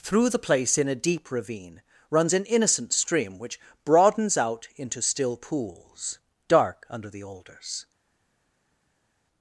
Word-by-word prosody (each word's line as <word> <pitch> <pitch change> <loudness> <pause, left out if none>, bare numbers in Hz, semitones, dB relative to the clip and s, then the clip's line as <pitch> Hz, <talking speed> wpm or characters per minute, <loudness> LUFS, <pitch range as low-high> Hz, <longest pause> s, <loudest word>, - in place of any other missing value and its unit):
Through 230 +5 +2
the 245 - -1
place 130 +2 +2
in 145 - +1
a 135 - -2
deep 165 +5 -3
ravine 115 - -9 0.3
runs 160 +3 +2
an 190 +1 +1
innocent 230 +1 +2
stream 100 - 0
which 120 +3 -11 0.3
broadens 205 +7 +5
out 115 0 -3
into 125 -4 -8
still 120 +1 -1
pools, 120 - -8 0.3
dark - - +3
under 110 -3 -12
the 100 0 -15
alders. 95 -2 -11
135 Hz, 135 wpm, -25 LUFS, 115-180 Hz, 0.3 s, broadens